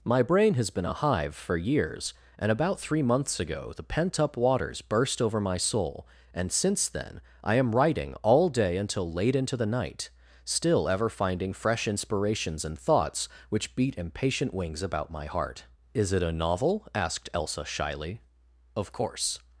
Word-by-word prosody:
My 125 +2 +4
brain 195 - +5
has 115 -7 0
been - - -3
a - - -2
hive - - +1
for - - -3
years, 85 - -1 0.2
and 105 +2 +2
about 160 - +1
three 155 0 0
months 125 +2 +2
ago - - -5
the - - -12
pent 165 +1 -1
up 150 -1 +2
waters 125 +1 +1
burst 120 +5 +1
over 110 -2 +2
my 95 -3 -1
soul, 85 - 0 0.3
and 90 +1 -4
since 190 +1 +4
then - - -9 0.2
I 105 - +1
am 125 -3 +3
writing 130 - +3
all 185 - +7
day 105 - +1
until 95 -3 -2
late 110 +11 +1
into 130 0 0
the 120 -3 -1
night, 120 +3 -3 0.3
still 165 - +3
ever 95 +5 +2
finding 95 -3 -2
fresh 110 +3 0
inspirations 100 -6 -1
and 80 0 -7
thoughts - - +2 0.2
which 105 0 -2
beat 130 +1 +1
impatient 125 - -2
wings 80 -5 -5
about - - -4
my 75 -2 -8
heart." 65 - -5 0.3
"Is 100 -2 +1
it 95 -2 +2
a 85 -1 -1
novel?" 90 - 0
asked 95 -6 -2
Elsa - - -2
shyly. 75 +9 -5 0.5
"Of - - -4
course - - -1
110 Hz, 175 wpm, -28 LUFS, 90-130 Hz, 0.5 s, all